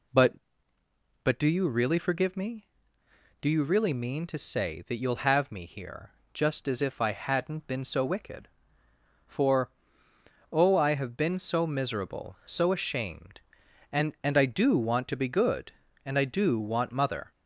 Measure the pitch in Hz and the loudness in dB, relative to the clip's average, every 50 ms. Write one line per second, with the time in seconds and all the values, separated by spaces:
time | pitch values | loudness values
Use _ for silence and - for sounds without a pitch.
0 | _ _ - 131 127 120 - - _ _ _ _ _ _ _ _ _ _ _ _ | _ _ 4 6 6 6 4 -4 _ _ _ _ _ _ _ _ _ _ _ _
1 | _ _ _ _ _ 131 123 _ 151 151 170 185 190 151 113 120 120 131 160 170 | _ _ _ _ _ -2 0 _ 0 0 0 2 -2 0 0 0 0 0 0 -2
2 | - - 170 165 185 185 - 190 190 226 233 214 _ _ _ _ _ _ _ _ | -2 -4 -2 0 -2 -2 -2 -6 -8 -8 -8 -12 _ _ _ _ _ _ _ _
3 | _ _ _ _ _ _ _ _ - 147 156 160 143 143 180 214 226 185 139 123 | _ _ _ _ _ _ _ _ -2 0 2 2 2 2 2 2 2 0 -2 -2
4 | 120 123 131 151 170 170 - - - - - 120 98 85 78 85 92 _ 123 113 | -4 -4 -4 -6 -6 -6 -4 -4 -2 -2 0 0 -2 -2 -4 -8 -6 _ -4 -2
5 | 127 127 120 - - 139 135 143 - - 107 95 87 - - 104 90 85 - - | 0 -2 -2 0 2 2 2 2 2 -2 -8 -10 -10 -10 -12 -12 -12 -12 -12 -14
6 | - - _ _ _ _ _ - 156 151 - - _ 139 127 120 143 135 - - | -16 -18 _ _ _ _ _ 0 0 0 0 -2 _ -2 0 0 -2 -2 0 0
7 | 117 107 98 - - - 135 131 - - 156 156 - - 131 131 135 - - 143 | -2 -2 -2 -4 -2 0 0 0 -2 -4 -10 -10 -6 -6 -6 -6 -4 -2 0 0
8 | 131 135 175 - - - - - - _ _ _ _ _ _ _ _ _ _ _ | 0 0 -2 -6 -6 -12 -16 -16 -16 _ _ _ _ _ _ _ _ _ _ _
9 | _ _ _ _ _ _ - - 139 135 135 131 127 - _ _ _ _ _ _ | _ _ _ _ _ _ -2 0 2 4 4 2 0 -2 _ _ _ _ _ _
10 | _ _ _ _ _ - _ _ _ _ - 156 175 190 196 175 147 147 151 139 | _ _ _ _ _ -20 _ _ _ _ 2 4 4 6 6 4 4 2 2 0
11 | 139 123 120 - 151 165 180 180 - - - 165 165 160 147 135 131 120 120 104 | -2 -6 -2 -2 0 0 0 -2 -2 0 0 0 0 0 0 -2 -2 -2 -2 -4
12 | 95 - - - - - 98 _ _ - - - 170 180 190 185 - - - 131 | -4 -4 -6 -10 -10 -10 -14 _ _ -6 0 2 2 2 2 0 -2 -4 -4 -4
13 | 110 92 78 - - - - - _ _ - _ _ _ _ _ - _ - 143 | -4 -6 -8 -12 -16 -20 -20 -20 _ _ -20 _ _ _ _ _ -18 _ -2 0
14 | 151 156 - _ - 143 139 143 139 131 117 - 220 277 226 139 113 113 117 127 | 0 0 -4 _ -2 2 4 4 2 2 2 2 2 4 4 2 2 2 0 0
15 | 127 - 143 127 135 127 131 180 240 220 95 65 - - - _ _ _ _ _ | 0 -2 -4 -2 -2 -2 0 0 2 2 0 -2 -6 -14 -20 _ _ _ _ _
16 | _ 135 135 139 139 131 - 185 208 175 120 110 107 104 110 120 123 - 120 131 | _ -2 0 0 0 0 0 0 2 2 2 2 0 0 0 0 -2 -2 0 0
17 | 139 135 - 71 - - _ _ _ | 0 0 -2 -6 -8 -12 _ _ _